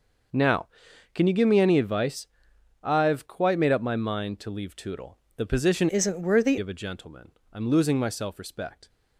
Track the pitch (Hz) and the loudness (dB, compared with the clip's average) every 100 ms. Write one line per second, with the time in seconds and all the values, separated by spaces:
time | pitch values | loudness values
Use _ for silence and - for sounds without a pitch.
0 | _ _ _ 131 139 110 - _ - - | _ _ _ 0 2 2 -4 _ -20 -20
1 | _ - 180 185 226 202 190 165 107 104 | _ 0 2 4 4 6 6 4 2 -2
2 | 131 - - _ _ _ _ _ - 156 | -2 -6 -18 _ _ _ _ _ -2 0
3 | 156 143 - - 185 180 151 131 120 113 | 2 0 -8 -2 0 2 2 2 0 -2
4 | 110 104 101 101 113 101 98 - 95 85 | -2 -4 -6 -8 -10 -8 -10 -10 -10 -10
5 | 62 _ _ - 107 131 160 180 175 202 | -12 _ _ -8 -2 2 2 2 2 2
6 | 196 175 175 214 226 269 98 92 101 90 | -2 -2 2 2 4 0 -4 -8 -8 -10
7 | 82 69 - _ _ 107 113 156 151 135 | -14 -20 -20 _ _ -8 0 2 2 0
8 | 120 - 104 - 90 - 92 - - _ | -2 -4 -10 -10 -16 -12 -12 -12 -20 _
9 | _ | _